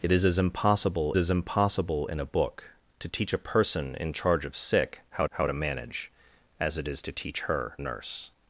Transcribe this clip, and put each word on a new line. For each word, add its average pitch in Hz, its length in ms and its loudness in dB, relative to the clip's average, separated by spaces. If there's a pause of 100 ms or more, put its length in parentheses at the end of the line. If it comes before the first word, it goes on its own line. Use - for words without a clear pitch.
It 87 100 2
is 90 140 6
as 90 140 4
impossible 92 760 2
as 90 140 2
impossible 90 760 0
in 78 140 -4
a 71 60 -2
book - 380 -2 (360)
to - 80 -8
teach - 260 -2
a - 40 -2
person 78 640 0
in 80 140 -2
charge 82 320 2
of 71 100 -8
sick - 440 2 (100)
how - 200 0
how - 160 0
to 71 80 0
manage, 71 580 -6 (480)
as 78 180 0
it 73 100 -4
is 71 160 -6
to 80 80 -6
teach - 300 -8
her 67 360 -4
nurse. - 560 -8 (180)